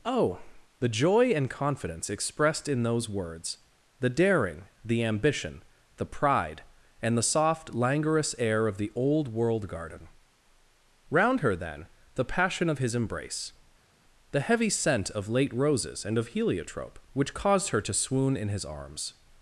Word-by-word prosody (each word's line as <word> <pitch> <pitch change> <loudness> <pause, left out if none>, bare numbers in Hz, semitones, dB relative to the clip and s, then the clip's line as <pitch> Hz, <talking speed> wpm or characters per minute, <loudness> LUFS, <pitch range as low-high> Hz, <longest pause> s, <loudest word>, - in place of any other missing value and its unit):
Oh! - - +1 0.4
the 125 - +1
joy 180 - +5
and 145 -10 +2
confidence 125 - -4
expressed 150 +9 0
in 140 -4 0
those 115 0 0
words! 85 -5 -6 0.4
the 125 -1 +2
daring, 170 - +2 0.2
the 115 +1 0
ambition! 110 - 0 0.3
the - - -5
pride! - - 0 0.4
and 115 0 +2
the 115 - +1
soft, 160 +6 +2
languorous 155 +5 +2
air 110 -2 +2
of 105 -2 -3
the 105 0 -3
old 140 +4 +2
world 115 -2 -1
garden 85 -2 -12 1.0
round 255 +3 +5
her - - +2
then, 80 -3 -10 0.3
the 130 - +1
passion 180 +4 +1
of 150 -3 -1
his 125 -2 -1
embrace! 115 -5 -4 0.8
the 140 - +1
heavy 230 +3 +3
scent 100 - +2
of 105 0 -6
late 130 +1 +1
roses 135 -7 0
and 110 +4 -2
of 115 0 -1
heliotrope, 220 +1 -4
which - - -1
caused 200 -1 +2
her - - +2
to 105 - -5
swoon 135 +6 +2
in 105 -4 -5
his 100 -3 -4
arms! 75 0 -9
120 Hz, 155 wpm, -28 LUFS, 105-150 Hz, 1.0 s, joy